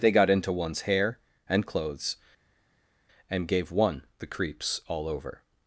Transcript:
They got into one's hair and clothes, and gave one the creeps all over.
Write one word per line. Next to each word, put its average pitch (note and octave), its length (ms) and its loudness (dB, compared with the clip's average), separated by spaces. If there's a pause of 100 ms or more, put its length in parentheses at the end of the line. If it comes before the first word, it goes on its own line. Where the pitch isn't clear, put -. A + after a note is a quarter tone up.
They A2+ 100 6
got G2 200 6
into F#2+ 200 2
one's E2+ 300 -4
hair G2+ 380 0 (280)
and G2+ 200 2
clothes, D#2 500 -6 (1120)
and F#2 180 -2
gave F2 240 0
one F2 340 0 (120)
the - 100 -12
creeps - 600 -6
all D#2 200 -4
over. D2+ 360 -8 (240)